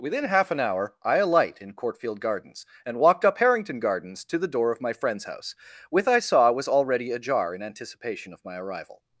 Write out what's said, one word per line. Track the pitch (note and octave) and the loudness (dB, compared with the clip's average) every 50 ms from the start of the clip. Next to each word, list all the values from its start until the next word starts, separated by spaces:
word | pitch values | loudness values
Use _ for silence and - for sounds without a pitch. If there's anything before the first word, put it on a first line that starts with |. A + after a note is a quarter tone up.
Within | B2 D3 G3 C#4+ G3 | -6 -6 -4 -4 -4
half | G#3+ G3 F#3+ F#3 - | 0 2 2 2 2
an | E3 C#3+ | -2 -2
hour | B2+ G#2+ F#2 F#2 G2+ G#2+ _ _ _ | 0 0 0 -2 -2 -4 _ _ _
I | A2 C3 | 0 2
alight | F3+ G3+ F3 E3+ E3 B2+ E2+ - - | 2 2 4 4 4 4 2 -4 -14
in | G2 G2 G2+ | -16 -16 -12
Courtfield | - - A#2 G#2 _ - A#2 G#2+ G2+ | -6 -6 -6 -6 _ -8 -8 -6 -4
Gardens | A#2 A2+ G#2 F#2 - - - - - _ - - _ | -4 -4 -4 -4 -6 -14 -20 -20 -20 _ -20 -14 _
and | B2 A#2 | -10 -2
walked | A#2+ C#3+ E3 F3+ F3 - | 4 6 6 6 6 2
up | G3+ F#3+ | 2 4
Harrington | - A#3 B3+ B3 A3+ G3+ - C3+ A#2+ | 4 4 4 4 2 -2 -8 -8 -2
Gardens | A2 G#2+ F#2+ F2+ D#2+ F2+ F#2+ - - | 0 0 0 0 -4 -10 -16 -16 -10
to | - - E3 | -6 -4 -4
the | F#3 | -4
door | F3 C3+ B2 A#2 A#2 | -2 -2 0 0 0
of | A#2 - | -2 -2
my | B2+ A#2 A2+ | -4 -6 -4
friend's | _ - B2 G#2+ G2+ - | _ -4 -4 -4 -4 -8
house, | G2 D2 - - - - _ - - - - - _ | -10 -12 -12 -12 -16 -16 _ -20 -20 -20 -20 -12 _
with | D#3 F#3 G3+ | 0 0 2
I | C4+ B3 | 4 2
saw | A#3+ - - F#3 C#3 A#2+ A#2+ | 2 2 4 6 6 6 6
was | A#2+ C3+ C3+ | 4 2 0
already | - C3 C#3 C#3 C3 B2+ A#2+ A#2+ B2 | 2 2 2 2 2 -2 -2 -2 -4
ajar | A#2+ B2 A#2 B2+ C#3 A2+ F#2 E2+ F#2 | -6 -6 -4 -2 -2 0 0 -2 -6
in | F#2 | -8
anticipation | G#2 G#2+ G#2 - B2 - - _ - A#2+ G#2 - - F#2+ E2+ | -10 -12 -12 -14 -16 -16 -16 _ -8 -8 -8 -8 -10 -16 -18
of | _ _ | _ _
my | F#2+ F2+ | -12 -12
arrival. | F#2 F#2 G2 F#2 E2+ D#2 _ - _ _ _ _ _ | -10 -8 -8 -10 -10 -12 _ -20 _ _ _ _ _